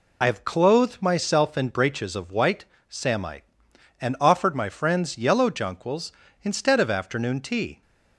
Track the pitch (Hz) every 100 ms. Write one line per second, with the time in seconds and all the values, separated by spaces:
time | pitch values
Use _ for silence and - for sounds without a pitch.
0 | _ _ 123 120 - 170 180 226 247 -
1 | 185 175 - 156 151 147 131 123 135 139
2 | 101 95 90 101 143 208 - _ _ -
3 | 135 110 87 71 _ _ _ _ _ _
4 | 123 131 147 175 190 139 101 - 156 180
5 | 170 - 120 214 254 - 98 92 120 151
6 | - _ - _ 202 - - 269 143 98
7 | 185 117 120 135 139 240 135 80 _ _
8 | _